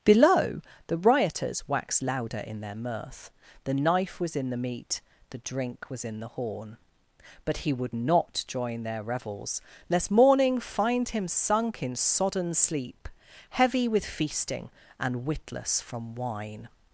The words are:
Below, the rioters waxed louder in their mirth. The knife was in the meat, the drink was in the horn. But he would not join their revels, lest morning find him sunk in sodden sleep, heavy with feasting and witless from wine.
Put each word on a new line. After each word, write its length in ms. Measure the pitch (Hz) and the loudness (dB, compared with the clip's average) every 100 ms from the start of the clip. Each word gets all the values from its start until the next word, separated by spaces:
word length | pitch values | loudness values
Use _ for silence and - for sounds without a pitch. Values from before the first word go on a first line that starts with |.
Below, 580 | - 208 302 381 - 160 - - - | 8 10 10 8 2 -4 -12 -20 -6
the 100 | 165 | 2
rioters 680 | 196 277 185 - 127 120 - | 4 4 2 -2 -4 -6 -4
waxed 360 | 139 - - | -4 -2 -2
louder 360 | 127 131 117 113 | -2 -2 -4 -6
in 240 | 110 110 | -8 -8
their 140 | 104 104 | -8 -6
mirth. 540 | 120 110 123 - - _ - - - | -6 -6 -8 -14 -20 _ -20 -10 -2
The 80 | |
knife 460 | 135 151 180 190 - | 2 4 2 0 -4
was 160 | 170 143 | -4 -2
in 140 | 131 | -4
the 80 | 123 | -2
meat, 440 | 123 120 - - _ _ _ | -4 -6 -8 -10 _ _ _
the 100 | 123 | -12
drink 520 | - 131 123 123 - | -6 -4 -4 -6 -10
was 160 | 127 | -8
in 140 | 113 110 | -6 -8
the 80 | 113 | -8
horn. 500 | - 117 101 107 117 _ _ _ _ - - | -6 -4 -6 -10 -16 _ _ _ _ -20 -8
But 120 | - 151 | -4 -2
he 160 | 151 | 0
would 220 | 127 123 | 0 -2
not 500 | 117 123 170 - - - | -2 2 2 2 -8 -6
join 360 | 131 120 117 | -4 -4 -4
their 200 | 113 110 | -6 -6
revels, 580 | 107 123 107 104 113 - - - - | -4 -4 -4 -8 -8 -10 -12 -20 -2
lest 220 | 175 - | -2 4
morning 480 | 214 269 269 262 254 | 6 8 8 4 0
find 480 | - - 220 247 240 | -4 -2 0 0 -2
him 200 | 220 180 | -4 -4
sunk 540 | - - 214 233 - | -4 0 2 0 -4
in 140 | 127 | -6
sodden 600 | 123 - - 190 190 175 | -2 -2 0 0 0 -2
sleep, 520 | 165 - 151 123 - - - _ - - | 0 0 -2 -6 -12 -18 -18 _ -20 -8
heavy 360 | - 254 254 240 | 2 4 4 2
with 180 | 214 | 2
feasting 640 | - - 151 - - 123 120 - - - | 0 -4 -4 -4 -6 -6 -8 -18 -20 -6
and 260 | 131 123 | -4 -2
witless 560 | 127 143 - 127 113 - | -2 -4 -6 -8 -4 -4
from 340 | - 120 117 | -4 -8 -8
wine. 540 | 117 123 107 107 107 117 _ _ | -6 -4 -4 -8 -10 -16 _ _